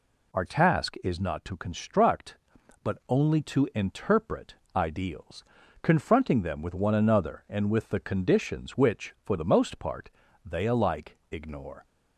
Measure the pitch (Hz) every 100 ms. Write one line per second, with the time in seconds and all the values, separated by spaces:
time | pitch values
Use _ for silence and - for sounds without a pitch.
0 | _ _ _ 95 90 - 175 101 - -
1 | - 87 95 78 - 95 92 82 - 190
2 | 220 - - - _ _ _ - 110 -
3 | - 127 151 156 - 131 139 107 98 -
4 | - 214 - 69 - - _ 92 82 82
5 | 95 65 _ - _ _ - - - 160
6 | - 240 254 135 82 71 85 92 101 107
7 | 107 107 76 64 _ 104 104 110 - 98
8 | - 95 92 214 - 71 62 - 131 98
9 | - _ - 92 80 208 262 - - 65
10 | - _ _ _ 80 85 107 120 98 78
11 | - _ _ 82 76 73 69 - _ _
12 | _